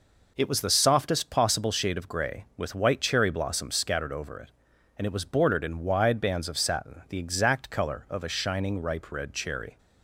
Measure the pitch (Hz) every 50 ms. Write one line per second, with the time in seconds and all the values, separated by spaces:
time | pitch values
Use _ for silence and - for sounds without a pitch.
0 | _ _ _ _ _ _ _ - 135 - 139 - - 95 - - - - 147 143
1 | - - 123 - - _ - 135 120 107 - 117 104 110 98 - - 98 90 90
2 | 85 - - 82 78 64 - - - _ _ - 85 - - 98 101 120 143 -
3 | - - - 123 110 95 80 82 76 - - - - 65 - - - - 90 80
4 | 78 71 69 73 76 - 65 - - - _ _ _ _ _ _ _ _ _ -
5 | 101 104 92 101 87 - - 139 170 156 98 82 78 80 82 82 82 92 95 95
6 | 107 117 117 110 101 98 92 87 82 87 80 - - - 87 73 - - - 87
7 | - _ 98 92 87 85 87 92 104 120 135 131 - - - - 90 76 67 -
8 | - _ 98 98 85 82 - - - 101 92 95 98 101 101 92 82 82 80 80
9 | - - 76 71 71 71 - - - 87 73 64 55 - - _ _ _ _ _